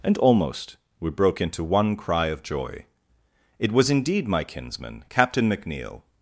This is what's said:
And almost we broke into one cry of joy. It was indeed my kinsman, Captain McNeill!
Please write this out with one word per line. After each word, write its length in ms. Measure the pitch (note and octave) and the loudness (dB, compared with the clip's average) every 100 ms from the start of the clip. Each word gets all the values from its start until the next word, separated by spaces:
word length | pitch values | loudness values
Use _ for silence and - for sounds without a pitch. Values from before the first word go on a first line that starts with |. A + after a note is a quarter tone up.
And 140 | - G#3 | 0 4
almost 600 | B2+ A2+ D2 - - - _ _ | 6 6 2 -6 -14 -20 _ _
we 100 | E2 | -6
broke 300 | D2+ F#2+ - | 2 2 2
into 220 | F2 - | -4 -4
one 340 | E2 G2 G#2+ G#2 | 0 2 2 -2
cry 300 | - E2+ D#2+ | -2 0 0
of 160 | D#2 | -4
joy. 420 | - D2 B1+ - - _ _ _ _ _ _ _ | -6 -6 -6 -12 -18 _ _ _ _ _ _ _
It 120 | G#2+ | 2
was 200 | A#2 C3 | 2 4
indeed 360 | C#3 C3+ G3+ A#2+ | 2 2 -2 0
my 160 | E2+ | -2
kinsman, 640 | D2 C2+ B1 - A#1+ A1+ - | -2 -10 -14 -12 -14 -14 -4
Captain 400 | - B2 - A2+ | 0 2 2 0
McNeill! 520 | G2+ - C#2+ A1 A#1 _ _ | 0 -4 -8 -10 -16 _ _